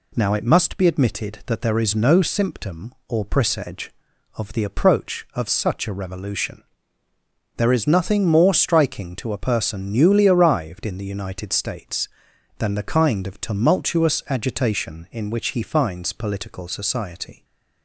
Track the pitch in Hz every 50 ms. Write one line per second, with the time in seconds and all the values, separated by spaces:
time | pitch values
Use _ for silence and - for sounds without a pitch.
0 | _ _ - 120 104 98 104 107 - 113 147 180 - - - - 190 175 165 -
1 | 131 110 - - 110 101 - - - - 113 - - 117 107 113 113 101 - 110
2 | 110 127 165 190 175 - - - 196 190 - - - 98 85 82 90 120 _ _
3 | _ _ 120 110 101 - - 143 120 - - 110 - - 101 - - - _ _
4 | _ _ _ _ _ _ _ - 104 - - 117 104 98 _ - - 196 147 98
5 | - - - - - _ _ 123 117 - - - - 190 - - - 113 98 95
6 | 95 90 92 92 95 101 104 - - - - - _ _ _ _ _ _ _ _
7 | _ _ _ _ _ _ _ _ _ _ _ - 117 117 127 120 - 151 160 185
8 | 170 - 214 208 196 175 160 160 170 196 180 - - - 170 160 147 131 - -
9 | 95 87 90 - - 117 104 101 - 131 123 117 - - - 98 95 98 101 117
10 | 151 185 202 208 208 196 185 175 175 160 123 87 80 80 85 - - 107 90 92
11 | 101 98 98 101 98 95 95 - 107 95 - - - 113 92 - _ _ - -
12 | - - _ _ _ _ _ _ _ _ _ _ 117 104 101 104 101 - - 156
13 | 160 151 110 95 95 98 - - - - 107 98 110 143 180 175 147 - - 165
14 | 160 156 - - - - 143 123 - 127 - - 131 117 104 - - - 80 80
15 | 82 _ - 117 104 104 113 117 - - - 120 107 - - 156 135 104 90 87
16 | 90 - - _ 101 104 101 98 - - - - 90 85 - - 101 - - 123
17 | 107 90 87 - - - - _ _ _ _ _ _ _ _ _